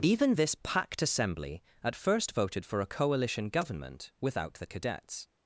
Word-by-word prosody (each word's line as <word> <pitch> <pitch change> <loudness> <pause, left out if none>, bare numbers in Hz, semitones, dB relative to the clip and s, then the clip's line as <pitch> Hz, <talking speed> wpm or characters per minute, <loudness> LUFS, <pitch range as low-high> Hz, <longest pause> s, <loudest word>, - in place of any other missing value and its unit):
Even 235 - +6
this 155 -8 +4
packed 185 -2 0
assembly 85 - 0 0.2
at 120 - 0
first 210 +3 +2
voted 100 -3 -1
for 105 - -2
a 100 - 0
Coalition 125 -4 +1
Government 75 - -4
without - - -2
the - - -10
Cadets. - - -6
120 Hz, 155 wpm, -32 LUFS, -, 0.2 s, Even